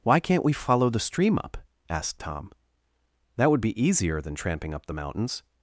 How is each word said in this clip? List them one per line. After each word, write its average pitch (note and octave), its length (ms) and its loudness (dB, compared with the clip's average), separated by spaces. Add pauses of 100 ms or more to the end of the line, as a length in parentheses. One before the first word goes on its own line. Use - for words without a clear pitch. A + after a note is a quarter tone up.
"Why C3+ 160 6
can't F3+ 240 2
we D3+ 100 4
follow B2 360 2
the A2+ 100 0
stream F#3 380 2
up?" - 220 -8 (280)
asked D#2+ 300 -4
Tom. D2+ 340 -10 (840)
"That C#3 160 4
would C#3+ 100 2
be G#2+ 180 -2
easier G#2 400 2
than D2+ 140 -8
tramping D#2+ 400 -6
up D2 140 -10
the D#2 60 -8
mountains." D2+ 520 -6 (200)